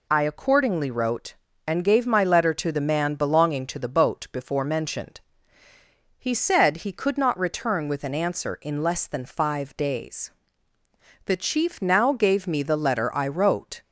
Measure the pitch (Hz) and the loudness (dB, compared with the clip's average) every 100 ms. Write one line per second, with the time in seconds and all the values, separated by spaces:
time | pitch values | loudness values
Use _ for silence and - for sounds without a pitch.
0 | _ 151 151 - - 277 262 175 143 117 | _ 0 0 -2 2 2 2 -2 -2 0
1 | 113 117 - - _ _ - 165 175 220 | -2 -2 -8 -20 _ _ -4 -2 4 2
2 | 240 220 185 175 165 156 170 147 147 151 | 4 2 4 4 4 0 -2 -2 0 0
3 | 147 147 143 156 165 143 131 135 127 147 | 0 0 2 4 4 0 -6 -8 -2 2
4 | 139 - - 127 - 139 139 160 156 131 | 2 0 -8 -10 -4 -2 0 -2 -2 -6
5 | 87 - _ _ _ _ - - _ _ | -10 -16 _ _ _ _ -20 -20 _ _
6 | _ _ 254 247 - 370 165 156 208 - | _ _ -4 -2 0 4 4 2 -8 -4
7 | 277 277 269 180 180 - 233 185 147 143 | -2 0 -2 0 -4 -4 -4 -2 -2 -4
8 | 131 143 170 175 110 90 151 147 160 175 | -4 -2 -2 -4 -6 -6 -4 -2 0 -2
9 | - 135 123 - 151 147 139 - 143 127 | -4 -8 -8 -2 -2 -2 -6 -4 -2 -2
10 | - - - _ _ _ _ _ _ _ | -6 -12 -12 _ _ _ _ _ _ _
11 | _ _ - 185 - 311 330 - 185 190 | _ _ -4 -4 -2 -2 -2 -2 2 4
12 | 247 269 202 196 185 151 143 151 147 120 | 4 2 2 2 0 -2 0 0 2 0
13 | 117 143 139 156 202 107 - - _ | 0 -2 -4 2 2 2 -4 -18 _